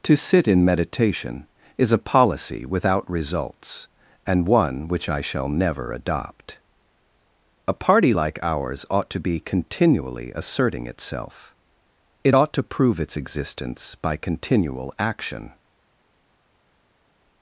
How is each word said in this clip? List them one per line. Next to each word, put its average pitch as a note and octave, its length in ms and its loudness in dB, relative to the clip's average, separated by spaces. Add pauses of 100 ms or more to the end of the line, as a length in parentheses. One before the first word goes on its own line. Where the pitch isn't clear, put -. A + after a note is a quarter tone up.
To D#3 120 6
sit - 320 2
in F2+ 180 6
meditation E2+ 800 0 (320)
is A2+ 140 2
a A2 80 4
policy D#2+ 640 2
without F#2+ 420 0
results D#2+ 800 -6 (380)
and F2+ 220 2
one D#2+ 400 2
which E2+ 200 -2
I D2 140 -2
shall C#2 260 -4
never D2 460 0
adopt. B1+ 640 -6 (1080)
"A - 60 -2
party F#3 420 4
like D#2 280 -2
ours C#2 480 -4
ought G2 220 -2
to - 80 -6
be E2 220 -2
continually D2 920 0
asserting D#2 560 -4
itself. - 680 -10 (720)
It C3 140 6
ought C#3 180 4
to C3+ 100 0
prove A#2 380 2
its D2+ 160 -4
existence C2+ 880 -8
by D#2 140 -2
continual D2+ 840 -2
action. C2 540 -6 (1900)